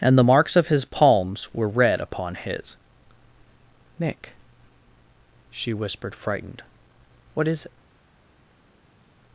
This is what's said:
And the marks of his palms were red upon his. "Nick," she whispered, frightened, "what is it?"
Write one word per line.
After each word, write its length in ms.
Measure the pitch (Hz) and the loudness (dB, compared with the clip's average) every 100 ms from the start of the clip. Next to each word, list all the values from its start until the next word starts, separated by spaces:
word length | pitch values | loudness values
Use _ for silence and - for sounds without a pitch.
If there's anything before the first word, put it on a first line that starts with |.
And 160 | 127 131 | 4 4
the 60 | |
marks 340 | 123 135 156 | 6 4 4
of 140 | 180 160 | 0 2
his 160 | 147 | -2
palms 640 | - - 147 107 92 98 - | -2 4 4 4 0 -8 -10
were 160 | 117 110 | -4 -2
red 300 | 113 120 90 | 2 2 2
upon 360 | 87 - 90 | -4 -8 -8
his. 420 | 92 101 - - - _ _ _ _ _ _ _ _ _ _ _ - | -10 -10 -10 -10 -20 _ _ _ _ _ _ _ _ _ _ _ -8
"Nick," 340 | 165 - - - - _ _ _ _ _ _ _ _ _ _ | -8 -8 -20 -20 -20 _ _ _ _ _ _ _ _ _ _
she 220 | - - | -10 -8
whispered, 420 | 107 104 - 104 | -6 -6 -8 -12
frightened, 460 | - - 101 90 - - _ _ _ _ _ _ | -8 -6 -6 -8 -18 -20 _ _ _ _ _ _
"what 140 | - 156 | -6 -4
is 160 | 160 | -4
it?" 80 | - _ _ _ _ _ _ _ _ _ _ _ _ _ _ _ _ | -10 _ _ _ _ _ _ _ _ _ _ _ _ _ _ _ _